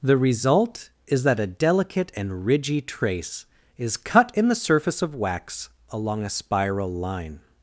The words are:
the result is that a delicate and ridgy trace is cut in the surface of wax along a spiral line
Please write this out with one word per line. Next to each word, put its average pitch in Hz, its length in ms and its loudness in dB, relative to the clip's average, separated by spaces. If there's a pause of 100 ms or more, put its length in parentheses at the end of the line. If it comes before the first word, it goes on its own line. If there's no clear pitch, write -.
the 135 140 4
result 131 720 2 (180)
is 131 160 0
that 123 160 2
a 104 60 0
delicate 160 680 0
and 95 320 -6
ridgy 143 340 2
trace - 640 -6 (320)
is 117 200 -6
cut 233 380 4
in 220 140 2
the 240 60 2
surface 160 480 0
of 151 120 -4
wax 95 560 -6 (200)
along 107 320 -4
a 98 80 -6
spiral 98 640 -2
line 90 480 -6 (220)